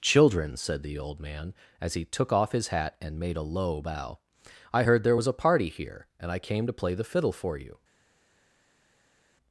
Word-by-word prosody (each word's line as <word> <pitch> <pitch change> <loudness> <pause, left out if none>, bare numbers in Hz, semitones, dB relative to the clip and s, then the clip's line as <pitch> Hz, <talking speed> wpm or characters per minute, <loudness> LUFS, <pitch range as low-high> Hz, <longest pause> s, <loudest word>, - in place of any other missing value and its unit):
"Children," 90 - +6
said 70 - -3
the 75 0 -8
old 75 0 -9
man, 75 +4 -10 0.3
as - - -4
he 85 -1 -3
took 85 - -1
off - - +3
his - - 0
hat - - -2
and 75 0 -9
made 85 0 -4
a 80 - -4
low 80 -1 -3
bow, 75 -3 -7 0.6
"I 120 +1 +4
heard 120 -2 +6
there 120 0 +5
was 120 - 0
a 130 - +3
party 160 - +3
here, - - -11
and 85 +1 -7
I 90 - -3
came 110 +5 -2
to 125 - -2
play 90 -4 -2
the 115 - -3
fiddle 180 +9 +1
for - - -5
you. - - -16
85 Hz, 200 wpm, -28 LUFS, 75-120 Hz, 0.6 s, Children